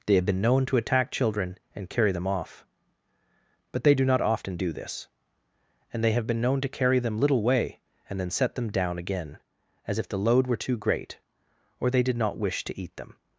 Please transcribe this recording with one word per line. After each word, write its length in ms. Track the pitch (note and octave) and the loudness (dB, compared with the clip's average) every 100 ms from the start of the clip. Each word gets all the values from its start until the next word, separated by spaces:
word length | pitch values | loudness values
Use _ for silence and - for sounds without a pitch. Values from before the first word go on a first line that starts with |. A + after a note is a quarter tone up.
| - | 4
They 80 | |
have 100 | F#2+ | 2
been 160 | F#2 F#2+ | 4 0
known 240 | A2 C3+ | 2 2
to 120 | C3 B2 | 2 0
attack 340 | - C3+ B2+ | 2 0 0
children 460 | - A#2 G#2 F#2 F#2 _ | 0 0 0 -4 -8 _
and 140 | - F#2 | -12 -6
carry 220 | - G#2+ | 0 2
them 160 | F2+ F#2 | 2 -2
off. 380 | F#2+ D#2+ - _ _ _ _ _ _ _ _ _ _ _ | -2 -4 -14 _ _ _ _ _ _ _ _ _ _ _
But 120 | B2+ | 0
they 100 | D3 | 2
do 100 | C3+ | 4
not 180 | C3 C3 | 4 2
often 360 | G2+ A2 - F2+ | 2 0 -4 -4
do 160 | F#2 | -4
this, 340 | A#1+ - - - _ _ _ _ _ _ _ _ | -4 -8 -12 -14 _ _ _ _ _ _ _ _
and 100 | A2+ | 0
they 80 | A2+ | 2
have 160 | A2+ A2+ | 2 0
been 140 | A#2 | 0
known 180 | A#2+ C3+ | 2 0
to 80 | C3 | -2
carry 300 | - B2+ B2+ | 0 2 2
them 200 | A#2+ G#2+ | 0 0
little 240 | C#3 B2+ | 2 2
way 360 | G#2+ C3 D2+ - _ _ _ | 2 2 0 -6 _ _ _
and 100 | G2 | -4
then 120 | F2+ | -2
set 240 | - C3 | 0 -2
them 140 | - A2+ | -2 -2
down 280 | G2 F2+ F2 | 0 -2 -2
again 400 | F2 F#2+ D#2 D#2 _ _ _ _ - | -4 -4 -4 -12 _ _ _ _ -4
as 120 | G2+ | -4
if 100 | - | -2
the 100 | G2 | -2
load 280 | G#2+ B2 B2+ | 2 2 2
were 120 | A#2 | -2
too 200 | - A#2 | -2 -2
great 420 | A2 D#2 G1+ - _ _ _ _ _ _ | 0 -2 -4 -18 _ _ _ _ _ _
or 100 | B2+ | 0
they 140 | B2 | 2
did 140 | B2 A#2+ | 0 0
not 200 | A2 - | -2 0
wish 260 | G2 - | -2 -2
to 160 | - - | -8 -8
eat 160 | F2+ - | -8 -10
them. 180 | A2 - _ | -14 -16 _